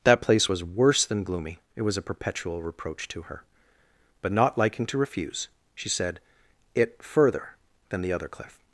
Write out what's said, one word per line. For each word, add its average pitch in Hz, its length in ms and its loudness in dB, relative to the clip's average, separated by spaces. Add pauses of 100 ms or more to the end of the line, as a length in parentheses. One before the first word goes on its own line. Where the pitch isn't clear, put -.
That 120 180 8
place 110 280 4
was 90 160 -2
worse 117 420 2
than 101 180 -2
gloomy, 87 340 -6 (180)
it 120 60 -6
was 104 160 0
a 95 40 -4
perpetual - 600 -6
reproach 82 480 -10
to 82 140 -10
her. - 200 -14 (800)
But 95 100 -2
not 113 260 4
liking 110 300 0
to 135 100 -4
refuse, - 520 -6 (240)
she - 160 -12
said, 87 300 -4 (540)
'It - 280 0
further - 540 2 (340)
than 92 120 -4
the 90 120 -2
other 82 140 -4
cliff. - 320 -16 (140)